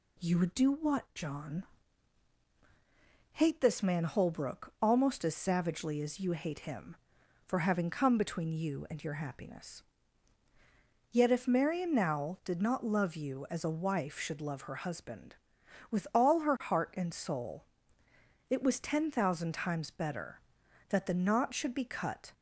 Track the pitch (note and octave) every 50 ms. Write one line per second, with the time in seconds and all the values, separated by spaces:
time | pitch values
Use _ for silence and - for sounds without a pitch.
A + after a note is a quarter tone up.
0 | _ _ _ - F3 E3+ F3 E3+ F3+ F3 - - B3+ C4+ C#4 D#4 D#4+ D4+ C#4+ B3+
1 | - _ _ - F3 D3 C#3 C#3+ D3 D#3 D3 F3+ - - - _ _ _ _ _
2 | _ _ _ _ _ _ _ _ _ _ _ _ _ _ - _ _ _ _ _
3 | _ _ _ _ _ _ _ - D4+ E4 D#4+ - - A#3 - - G#3 F#3 F3+ F3
4 | E3 D#3 - A3 F#3 F3 E3 - C#3+ B2+ - - - - _ _ - G#3+ A#3+ B3+
5 | C4+ C#4 B3+ - - E3 D3+ - - F#3+ F3+ F3+ E3+ E3+ D3 - - D#3 D3+ D3
6 | D3 D#3 - - F#3+ F3+ E3+ D3+ - F3+ D3 - - D#3+ C3+ G2 - - E3+ _
7 | _ _ _ _ _ _ _ _ _ - - F3+ D#3 G3 F3 F3 E3 E3+ - -
8 | - C4 A#3+ G#3+ G#3 - - F#3 E3 D#3+ D#3+ D#3 E3 D#3 C#3 C3+ D3+ - - D3
9 | - D3+ D3 D3 D#3+ C3 - - - - - - - - - - _ _ _ _
10 | _ _ _ _ _ _ _ _ _ _ _ - - _ _ _ _ _ _ _
11 | _ _ - A#3+ A#3+ A#3+ B3 A#3+ - B3+ B3 B3+ C4+ D4+ E4 F4 F#4 F4 D#4 A#3+
12 | F#3 D#3+ D3+ D3 C#3+ D#3 F#3 - _ - F3+ E3+ G3 A#3 B3+ - - A3+ G#3 G#3
13 | G3+ F3 D#3 D#3+ D3 C#3+ C3 C3+ C#3+ - F3+ E3 - D#3+ D#3+ D#3+ F3 F#3+ G3 F3
14 | C3 B2+ - - - - D#3+ D3 D3+ D3 C#3 C3 - - C3+ C3 - F3+ E3+ -
15 | _ - A#2 F#2 - - - _ _ _ _ _ _ - - - - - - G3+
16 | - - - A#3 B3 C#4 E4 E4+ D4+ D4+ C#4 - - - G3 E3 E3 - - -
17 | F3 E3+ - - - - D3+ B2+ A#2+ F#2+ D2 - - _ _ _ _ _ _ _
18 | _ _ _ _ _ _ _ _ _ _ B3+ C4 C4 C4+ A#3+ - - - D4 D4+
19 | D#4+ D#4 - A#3+ G#3 F#3 F3+ D#3 E3+ E3 D#3+ - - F#3 E3+ E3 D#3 - _ -
20 | E3+ D3+ C#3 G#2+ D2+ A#1+ - - _ _ _ _ _ _ _ - - _ - F#3+
21 | - - F3 F3+ F3+ G3+ G#3+ A#3 C4+ - - - - C4 A#3+ C#4 B3 - - -
22 | - C#3+ - - - - - _